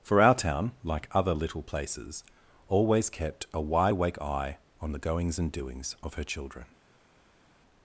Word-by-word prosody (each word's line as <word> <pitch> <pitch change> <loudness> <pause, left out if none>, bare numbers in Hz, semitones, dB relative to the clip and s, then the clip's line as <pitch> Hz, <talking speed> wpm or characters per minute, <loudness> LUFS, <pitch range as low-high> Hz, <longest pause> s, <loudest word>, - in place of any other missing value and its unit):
For 105 -3 +5
our 125 +5 +11
town, 95 - 0
like 80 -3 -3
other 95 -3 +3
little 80 +1 -4
places, - - -5 0.4
always 110 +3 +4
kept 80 -3 -6
a 80 - -1
wide 85 +6 +4
awake 90 -4 0
eye 70 -1 -4 0.2
on 75 -1 -5
the 70 - -6
goings 85 +2 -1
and 80 -3 0
doings 65 +1 -7
of - - -9
her - - -5
children. 70 -1 -8
80 Hz, 160 wpm, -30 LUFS, 75-95 Hz, 0.4 s, our